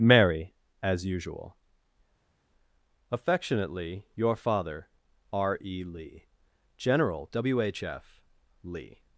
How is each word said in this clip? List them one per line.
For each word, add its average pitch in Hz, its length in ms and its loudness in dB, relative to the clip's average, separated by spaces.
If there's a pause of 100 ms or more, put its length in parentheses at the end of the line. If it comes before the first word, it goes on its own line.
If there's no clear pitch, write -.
Mary 101 540 6 (260)
as 92 240 0
usual." 82 520 -8 (1500)
Affectionately 95 920 -2 (100)
your 113 200 0
father, 87 540 -4 (440)
R 98 300 0
E 92 200 -8
Lee. 80 440 -14 (500)
"General 123 540 0
W 123 320 0
H 101 220 -4
F 73 360 -12 (440)
Lee." 82 400 -14 (140)